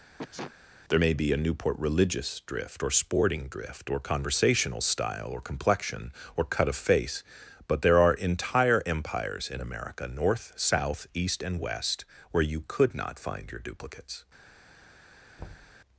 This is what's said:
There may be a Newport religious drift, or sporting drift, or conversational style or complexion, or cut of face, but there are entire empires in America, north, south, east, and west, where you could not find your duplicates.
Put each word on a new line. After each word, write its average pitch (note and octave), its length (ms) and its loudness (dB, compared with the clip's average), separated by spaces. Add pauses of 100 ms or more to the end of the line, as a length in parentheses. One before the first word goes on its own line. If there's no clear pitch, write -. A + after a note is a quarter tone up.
(880)
There D#2+ 100 6
may E2 180 6
be D2 180 2
a C#2+ 40 2
Newport D#2 420 0
religious D#2+ 600 2
drift, - 420 -8
or C2+ 80 0
sporting D#2+ 580 2
drift, - 400 -10
or C#2 100 -2
conversational C#2+ 840 0
style G#1+ 460 -4
or B1 120 -6
complexion, C2 720 -2 (240)
or E2 80 2
cut - 240 2
of C2+ 80 -2
face, - 460 2 (440)
but D#2 140 2
there E2+ 180 8
are F2 140 8
entire A2+ 720 2
empires A#1 640 -4
in C2 120 -6
America, A#1 460 -8
north, D#2 500 0
south, D2 580 -2
east, F2+ 280 -2
and F2 160 -4
west, - 460 -6 (280)
where E2 100 4
you D#2 240 -2
could - 280 2
not - 240 -6
find G1+ 320 -8
your A1+ 100 -10
duplicates. - 640 -12 (1700)